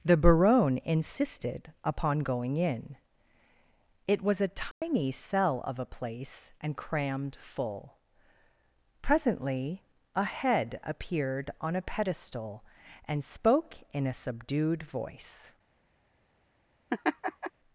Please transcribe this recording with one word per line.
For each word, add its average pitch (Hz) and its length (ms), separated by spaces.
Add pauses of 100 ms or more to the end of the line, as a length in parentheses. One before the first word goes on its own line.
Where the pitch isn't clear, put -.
The 170 140
Baronne 170 640
insisted - 880 (100)
upon 151 380
going 127 360
in. 143 400 (1120)
It 196 140
was 196 180
a 196 80
tiny 196 640
cell 165 560
of 117 100
a 127 80
place - 760
and 151 160
crammed 139 640
full. 113 540 (1080)
Presently 156 800 (320)
a 196 100
head 156 600
appeared 139 680 (100)
on 160 140
a 185 80
pedestal 117 840 (440)
and 147 160
spoke - 540 (140)
in 139 140
a 131 80
subdued 151 720
voice. - 680 (2250)